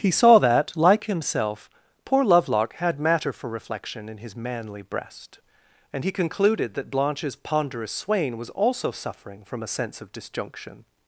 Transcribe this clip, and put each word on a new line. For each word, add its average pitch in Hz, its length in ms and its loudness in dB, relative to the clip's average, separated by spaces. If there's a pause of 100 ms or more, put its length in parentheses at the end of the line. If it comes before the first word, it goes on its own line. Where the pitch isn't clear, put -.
He 202 80 4
saw 233 300 8
that, 127 360 4
like 180 280 6
himself, 123 640 -4 (360)
poor 269 180 2
Lovelock 139 540 4
had 170 220 -2
matter 156 320 0
for - 160 -12
reflection 110 600 -10
in 110 80 -12
his 104 180 -12
manly 113 460 -8
breast, - 560 -10 (560)
and 139 120 -6
he 185 100 -2
concluded 175 640 0
that 131 140 -8
Blanche's 139 460 -2
ponderous 131 560 -4
swain 156 460 -2
was 113 140 -8
also 214 400 -2
suffering 101 520 -12
from 117 180 -8
a 110 60 -6
sense - 340 -6
of 101 120 -16
disjunction. 110 720 -10 (220)